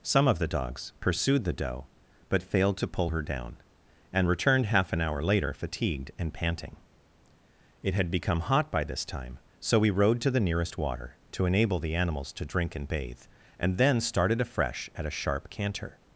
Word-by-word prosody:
Some 135 Hz, +1 st, +5 dB
of 125 Hz, -, +4 dB
the 85 Hz, -, +1 dB
dogs 65 Hz, -4 st, -5 dB
pursued 130 Hz, +10 st, +2 dB
the 85 Hz, -3 st, -1 dB
doe, 65 Hz, 0 st, -5 dB, 0.4 s
but 95 Hz, -, +2 dB
failed 95 Hz, +1 st, +2 dB
to -, -, -1 dB
pull 85 Hz, -2 st, -2 dB
her 80 Hz, 0 st, -1 dB
down, 65 Hz, -5 st, -6 dB, 0.6 s
and 95 Hz, -1 st, +3 dB
returned 130 Hz, +7 st, +4 dB
half 100 Hz, -4 st, +3 dB
an 85 Hz, -, +1 dB
hour 75 Hz, -3 st, -1 dB
later 85 Hz, -5 st, +2 dB
fatigued 70 Hz, +1 st, -4 dB
and 80 Hz, -4 st, -4 dB
panting. 85 Hz, 0 st, -4 dB, 1.0 s
It 95 Hz, -1 st, -1 dB
had 95 Hz, -4 st, +1 dB
become 85 Hz, -2 st, 0 dB
hot 85 Hz, -, +2 dB
by -, -, +1 dB
this -, -, -4 dB
time, 65 Hz, 0 st, -9 dB, 0.2 s
so 110 Hz, -, +3 dB
we 110 Hz, 0 st, +5 dB
rode 105 Hz, +4 st, +4 dB
to 135 Hz, -, +2 dB
the 130 Hz, -1 st, +2 dB
nearest 85 Hz, -3 st, 0 dB
water, 65 Hz, -5 st, -4 dB, 0.2 s
to 95 Hz, -, 0 dB
enable 95 Hz, 0 st, +3 dB
the 80 Hz, 0 st, -3 dB
animals 85 Hz, -6 st, -1 dB
to -, -, -7 dB
drink 85 Hz, +3 st, -2 dB
and 70 Hz, -, -6 dB
bathe, 65 Hz, -5 st, -5 dB, 0.4 s
and 90 Hz, +1 st, 0 dB
then 130 Hz, -2 st, +6 dB
started 115 Hz, 0 st, +2 dB
afresh 125 Hz, -, -2 dB
at -, -, -5 dB
a -, -, -4 dB
sharp -, -, -3 dB
canter. 100 Hz, -1 st, -5 dB
90 Hz, 195 wpm, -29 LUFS, 75-100 Hz, 1.0 s, then